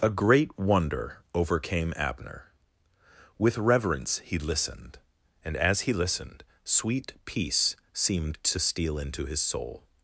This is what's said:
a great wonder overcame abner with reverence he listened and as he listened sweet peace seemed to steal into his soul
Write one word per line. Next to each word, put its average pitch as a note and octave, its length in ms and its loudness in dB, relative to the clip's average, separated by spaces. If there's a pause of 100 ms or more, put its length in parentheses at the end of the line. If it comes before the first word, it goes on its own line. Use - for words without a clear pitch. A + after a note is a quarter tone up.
a A2+ 60 4
great G#2+ 480 4
wonder D#2+ 640 0 (140)
overcame E2 580 0
abner - 600 -8 (840)
with A2+ 200 4
reverence G#2+ 600 2
he - 180 -6
listened D2+ 600 -4 (460)
and D#2 140 -6
as F2+ 240 2
he B2+ 100 0
listened F2 500 -2 (220)
sweet - 520 -2 (100)
peace - 500 -2 (160)
seemed D#2+ 520 -2
to - 160 0
steal D#2 380 -2
into C#2 280 -6
his - 160 -4
soul A#1+ 420 -6 (200)